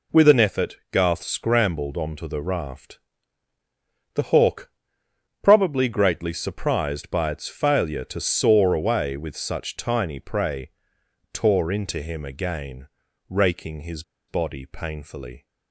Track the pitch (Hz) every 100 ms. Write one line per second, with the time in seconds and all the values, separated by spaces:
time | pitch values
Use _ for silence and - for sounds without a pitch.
0 | _ 160 151 131 107 - 87 - _ 98
1 | 90 85 - - 113 117 104 78 71 71
2 | 78 73 78 76 82 90 71 62 _ -
3 | _ _ _ _ _ _ _ _ _ _
4 | _ - - 160 104 - - _ _ _
5 | _ _ _ _ - 208 185 139 127 110
6 | 98 85 85 - - - 151 117 73 73
7 | - 90 80 78 - - 147 143 80 71
8 | 64 85 - - 123 107 95 82 92 113
9 | 71 69 78 - - 82 - - - 117
10 | 90 69 - 107 87 67 65 _ _ _
11 | _ _ _ - 110 95 82 104 101 80
12 | 76 80 71 67 90 80 69 65 65 _
13 | _ _ _ 92 95 87 - 78 78 80
14 | - _ _ 90 80 71 65 - 82 76
15 | 71 73 64 62 _ _ _